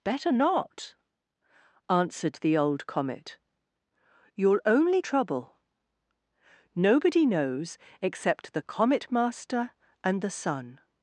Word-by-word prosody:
better 280 Hz, +6 st, -1 dB
not!" 305 Hz, +8 st, 0 dB, 0.9 s
answered 180 Hz, -3 st, 0 dB
the 160 Hz, 0 st, +3 dB
old 145 Hz, -1 st, 0 dB
comet. 135 Hz, -4 st, -6 dB, 1.0 s
"You'll 195 Hz, +1 st, +3 dB
only 325 Hz, +12 st, +5 dB
trouble. 245 Hz, -, -2 dB, 1.2 s
Nobody 295 Hz, -, +5 dB
knows 155 Hz, -, -1 dB, 0.2 s
except 185 Hz, -2 st, -2 dB
the 155 Hz, -, -3 dB
Comet 240 Hz, -, 0 dB
Master 240 Hz, 0 st, -1 dB, 0.3 s
and 190 Hz, +1 st, 0 dB
the 205 Hz, -, -3 dB
Sun. 135 Hz, -7 st, -6 dB
195 Hz, 100 wpm, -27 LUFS, 155-255 Hz, 1.2 s, only